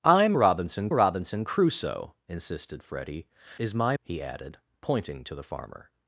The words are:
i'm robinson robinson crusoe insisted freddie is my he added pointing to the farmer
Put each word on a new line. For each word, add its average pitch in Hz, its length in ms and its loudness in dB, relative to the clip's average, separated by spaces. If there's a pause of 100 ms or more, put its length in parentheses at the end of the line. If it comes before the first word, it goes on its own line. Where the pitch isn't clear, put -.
i'm 196 320 6
robinson 98 580 2
robinson 101 540 2
crusoe - 680 0 (140)
insisted - 560 -8
freddie 73 440 -10 (280)
is 113 180 -4
my 117 280 2
he 82 200 -8
added 65 360 -12 (220)
pointing 76 440 -4
to - 100 -12
the 69 80 -10
farmer - 480 -12 (180)